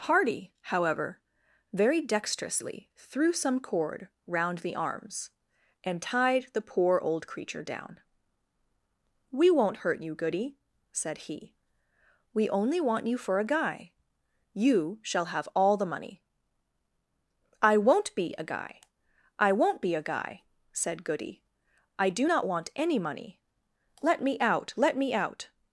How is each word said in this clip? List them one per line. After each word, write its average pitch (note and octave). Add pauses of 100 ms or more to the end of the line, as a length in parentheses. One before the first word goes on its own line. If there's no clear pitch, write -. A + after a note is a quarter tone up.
Hardy, D4+
however, D#3+ (500)
very A#3+
dexterously -
threw D#4+
some B3+
cord F3+ (180)
round E3+
the F3+
arms, - (540)
and F3
tied B3+
the -
poor F3+
old D#3+
creature -
down. - (1300)
"We D#4+
won't A3+
hurt E3
you, D#3+
Goody," E3+ (340)
said -
he. - (800)
"We A3
only B3+
want A3+
you A#3+
for F#3+
a G#3+
guy. A3 (640)
You G3+
shall F3
have E3
all G3
the F#3+
money." - (1400)
"I G#3+
won't C4+
be F3
a D#3+
guy! - (560)
I G3+
won't D#4
be F3
a D#3
guy!" - (280)
said E3
Goody. - (560)
"I F#3+
do A#3
not D#4+
want F#3+
any D#4
money. D#3+ (600)
Let E4
me C4+
out! G3+
let C4+
me C4+
out!" - (240)